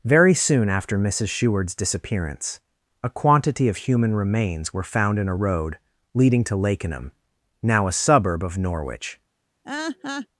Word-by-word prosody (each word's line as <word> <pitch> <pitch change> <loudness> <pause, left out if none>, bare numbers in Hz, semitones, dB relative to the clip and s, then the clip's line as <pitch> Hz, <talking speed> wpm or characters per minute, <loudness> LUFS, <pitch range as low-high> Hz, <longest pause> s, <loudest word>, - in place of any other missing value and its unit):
Very 175 +5 +7
soon 140 -8 +3
after 95 +1 -2
Missus 100 +1 -1
Sheward's 95 -4 -1
disappearance 85 -9 -4 0.4
a 125 - -2
quantity 145 -1 +3
of 105 -6 -1
human 115 +1 +1
remains 100 -6 -2
were 95 0 -5
found 105 +2 0
in 100 -2 -1
a 95 - -2
road 90 -5 -3 0.4
leading 125 -1 +4
to 105 - -3
Lakenham,, 95 -10 -3 0.5
now 110 -3 +3
a 90 - -3
suburb 90 0 +3
of 90 0 -6
Norwich. 85 -8 -6
100 Hz, 140 wpm, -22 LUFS, 90-115 Hz, 0.5 s, Very